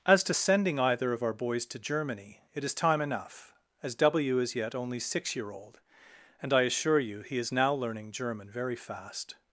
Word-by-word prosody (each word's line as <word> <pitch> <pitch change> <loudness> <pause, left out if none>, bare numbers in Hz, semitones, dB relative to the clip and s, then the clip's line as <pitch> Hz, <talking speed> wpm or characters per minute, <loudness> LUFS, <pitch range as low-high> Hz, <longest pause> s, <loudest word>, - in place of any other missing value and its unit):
As 195 +1 +8
to - - 0
sending 190 -6 +3
either 130 -1 +2
of 120 0 -3
our 115 -2 0
boys 120 +1 -2
to 130 - -10
Germany, 115 -6 -5 0.2
it 145 - -5
is 140 - -1
time 160 -2 +3
enough, 130 -10 -6 0.3
as 120 - -5
W. 150 -3 +4
is 125 -1 -1
yet 115 -1 -3
only 125 -1 -5
six 120 - -2
year 105 - -6
old, 100 -1 -17 0.6
and 140 - -4
I 130 - +8
assure 150 +5 +3
you 105 -4 -7
he 130 +5 -7
is 120 -1 -2
now 130 +2 +4
learning 110 -5 -5
German 110 -3 -6
very 120 +3 -4
fast. - - -9
125 Hz, 200 wpm, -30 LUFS, 115-140 Hz, 0.6 s, As